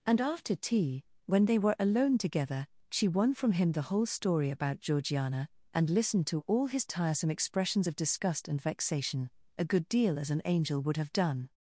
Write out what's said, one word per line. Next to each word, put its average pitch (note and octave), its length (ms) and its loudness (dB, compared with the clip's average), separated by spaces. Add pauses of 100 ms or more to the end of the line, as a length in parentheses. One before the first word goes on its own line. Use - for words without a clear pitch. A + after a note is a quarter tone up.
And A3+ 140 4
after C4+ 360 -2
tea, C#3+ 500 -2 (220)
when G3 180 6
they A3 140 2
were G#3 200 2
alone A#3+ 380 2
together, C#3+ 500 -2 (220)
she - 180 0
won G3+ 280 2
from A#3+ 160 0
him F3 220 2
the D3+ 100 -2
whole G#3+ 240 0
story D#3+ 420 0
about C#3 300 -2
Georgiana, C#3 680 -2 (280)
and E3 160 2
listened F#3+ 360 2
to D#3 200 -2
all A#3+ 180 2
his C4 200 -4
tiresome D#3+ 440 0
expressions F#3 580 0
of E3 120 -4
disgust - 500 -4
and D3 140 -2
vexation, C#3 680 -4 (280)
a F3 80 0
good E3+ 240 0
deal A3+ 280 2
as C#3+ 120 -6
an D3+ 160 0
angel D#3+ 340 0
would D3+ 160 -2
have D#3 160 -4
done. C#3 380 -2 (240)